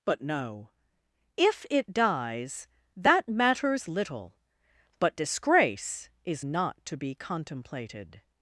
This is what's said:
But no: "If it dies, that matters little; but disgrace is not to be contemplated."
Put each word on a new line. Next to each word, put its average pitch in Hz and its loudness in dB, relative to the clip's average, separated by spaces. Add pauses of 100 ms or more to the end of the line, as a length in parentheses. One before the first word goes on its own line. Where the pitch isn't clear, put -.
But - 0
no: 123 -6 (680)
"If 415 4
it 277 0
dies, 131 0 (280)
that 285 4
matters 254 2
little; 151 -6 (640)
but 175 2
disgrace 160 0 (140)
is 147 -4
not 156 -2
to 165 -8
be 135 -6
contemplated." 120 -10 (200)